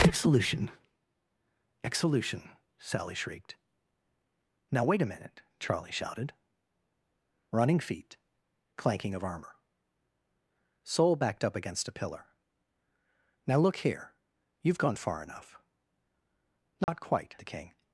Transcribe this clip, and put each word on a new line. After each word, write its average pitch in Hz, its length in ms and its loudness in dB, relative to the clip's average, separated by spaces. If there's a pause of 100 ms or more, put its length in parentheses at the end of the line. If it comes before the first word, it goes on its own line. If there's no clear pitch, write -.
"Exelution! 151 680 4 (1120)
Exelution!" 131 680 0 (260)
Sally 87 360 -4
shrieked. - 420 -10 (1160)
"Now 123 120 2
wait 185 180 2
a 135 40 2
minute" - 360 -12 (180)
Charlie 85 320 -4
shouted. 113 420 -6 (1160)
Running 127 280 4
feet, - 360 -8 (600)
clanking 104 360 -2
of 92 100 -6
armor. 87 340 -10 (1300)
Sol 170 320 4
backed 120 280 -2
up 101 100 -2
against 90 340 -6
a 120 40 -10
pillar. - 420 -10 (1120)
"Now 131 140 4
look 180 180 4
here. - 360 -4 (480)
You've 175 160 2
gone 107 180 2
far 78 260 -4
enough" - 380 -16 (1200)
"Not 165 200 0
quite," - 400 -2
the - 60 -18
King. - 300 -12 (180)